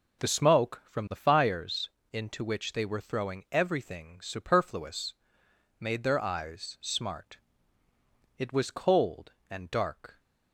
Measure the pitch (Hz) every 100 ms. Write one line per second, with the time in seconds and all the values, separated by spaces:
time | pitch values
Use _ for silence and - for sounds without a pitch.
0 | _ _ 120 - 147 156 120 - _ -
1 | 104 - - 151 127 87 87 - - _
2 | _ 113 107 - 110 104 - 117 104 104
3 | - 117 98 92 _ 147 180 151 - 87
4 | 80 90 - 110 - 180 - 90 73 -
5 | - _ _ _ _ _ _ _ 110 117
6 | 127 139 107 87 78 82 - - - -
7 | 110 87 - - _ _ _ _ _ _
8 | _ _ _ _ 127 135 127 - - 185
9 | 104 - - _ _ 95 90 113 90 -
10 | - _ _ _ _